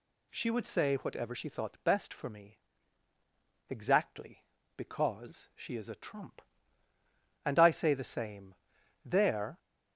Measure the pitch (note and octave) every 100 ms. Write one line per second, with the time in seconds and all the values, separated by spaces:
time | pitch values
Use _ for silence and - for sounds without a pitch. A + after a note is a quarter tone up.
0 | _ _ _ - A3+ A#3 A3+ - C#3+ C#3
1 | D3 - A2+ B2 D3+ - A2 - - G3
2 | - - C#3 G#2+ G2+ - _ _ _ _
3 | _ _ _ _ _ _ _ A#2 G#2 C#3
4 | - - - - _ _ _ - - -
5 | D3 G#2 A#2+ - - - - A#2+ G2+ G#2
6 | - G#3+ F#3 - _ _ _ _ _ _
7 | _ _ _ _ D3 C#3 E3+ - D#3+ C#3+
8 | - - A2 G2+ F#2+ F#2+ _ _ _ _
9 | B2+ F3+ G3+ G#2+ G#2+ E3+ _ _ _